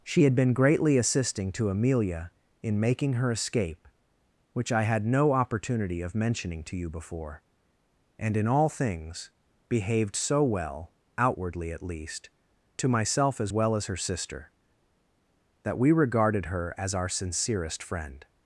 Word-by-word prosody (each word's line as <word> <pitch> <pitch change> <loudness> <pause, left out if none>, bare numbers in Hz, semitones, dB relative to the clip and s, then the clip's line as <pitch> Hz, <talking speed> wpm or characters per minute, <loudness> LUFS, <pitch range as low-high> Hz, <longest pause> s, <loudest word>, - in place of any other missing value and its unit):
She 175 - +4
had 135 -3 +6
been 130 -1 +4
greatly 140 +3 +5
assisting 110 -5 +1
to 110 0 -1
Amelia 100 -6 0 0.3
in 105 -2 -1
making 125 +5 +1
her 125 0 0
escape, 100 -6 -2 0.7
which 120 0 -3
I 110 -2 +3
had 110 -1 +1
no 135 +5 +4
opportunity 115 -7 -1
of 90 0 -8
mentioning 110 -8 -2
to 95 +3 -8
you 85 -1 -6
before, 80 -1 -11 0.8
and 110 -1 -2
in 110 0 +1
all 145 +5 +4
things 90 - -5 0.4
behaved 110 -2 0
so 145 0 +3
well, 85 - -3 0.3
outwardly 85 -2 -1
at 85 - -10
least, 80 -3 -9 0.5
to - - 0
myself 125 +3 +2
as 105 -3 -3
well 110 +1 +2
as 105 -2 -2
her 95 - -5
sister, - - -5 1.1
that - - -3
we 135 +6 +6
regarded 110 - +3
her 85 0 -5
as 95 0 -3
our 90 0 -2
sincerest 90 -1 -2
friend. 75 -8 -9
110 Hz, 150 wpm, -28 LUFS, 90-125 Hz, 1.1 s, had